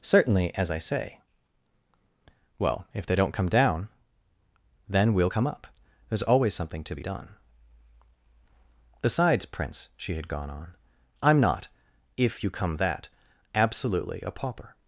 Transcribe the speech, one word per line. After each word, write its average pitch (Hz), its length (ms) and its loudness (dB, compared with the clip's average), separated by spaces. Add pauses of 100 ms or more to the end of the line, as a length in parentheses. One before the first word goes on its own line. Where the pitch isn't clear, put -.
"Certainly 98 540 4
as 87 160 0
I 80 60 -2
say." - 420 -4 (1400)
"Well, 71 340 -2
if 101 120 -6
they 92 100 0
don't 95 180 2
come 92 160 -2
down?" 104 400 0 (960)
"Then 101 260 2
we'll 92 160 2
come 110 200 0
up. - 200 -8 (420)
There's 104 140 -4
always 120 320 2
something 80 300 -6
to 76 120 -8
be 71 100 -10
done. - 340 -10 (1700)
Besides, 143 440 2
Prince," - 520 -8
she - 180 -6
had 80 120 -8
gone 73 220 -6
on, 73 260 -14 (460)
"I'm 147 180 6
not, 95 280 2 (500)
if 123 260 0
you 98 60 0
come 85 280 -2
that, 90 320 -2 (440)
absolutely 110 680 0
a 95 100 -6
pauper. - 440 -10 (120)